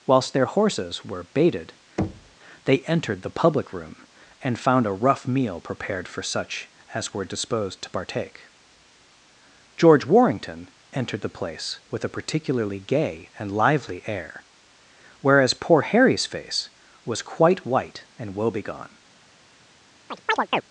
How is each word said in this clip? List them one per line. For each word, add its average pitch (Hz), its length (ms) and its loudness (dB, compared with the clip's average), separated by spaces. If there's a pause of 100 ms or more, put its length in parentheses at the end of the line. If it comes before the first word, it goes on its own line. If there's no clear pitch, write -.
Whilst 131 280 4
their 135 120 2
horses 127 600 -2
were 92 200 -10
baited, 127 480 0 (920)
they 131 160 4
entered 117 420 -2
the 101 140 -8
public 151 360 2
room, 80 340 -14 (360)
and 120 160 -2
found 127 260 2
a 101 80 0
rough 123 340 0
meal 123 320 -2
prepared 92 480 -8
for - 140 -10
such - 480 -8 (240)
as 107 200 -6
were 98 120 -4
disposed 101 560 -6
to - 100 -14
partake. - 580 -8 (1300)
George 151 280 8
Warrington 117 640 2 (240)
entered 113 280 -4
the 101 80 -6
place - 500 -8 (120)
with 113 120 -6
a 120 60 -4
particularly 107 720 -4
gay 107 480 -2 (100)
and 104 120 -8
lively 107 540 0
air, 92 400 -10 (760)
whereas 139 320 4
poor 156 300 4
Harry's 208 440 4
face - 420 -8 (360)
was 113 180 -6
quite 180 420 2
white - 400 -2 (140)
and 104 160 -10
woebegone. 98 640 -4 (1700)